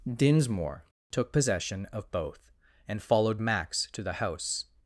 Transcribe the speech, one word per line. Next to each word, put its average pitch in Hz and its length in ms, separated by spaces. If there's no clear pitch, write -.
Dinsmore 120 720
took - 220
possession 98 540
of - 220
both, 78 420
and 104 160
followed 110 380
Max 110 540
to 107 100
the 90 100
house. - 540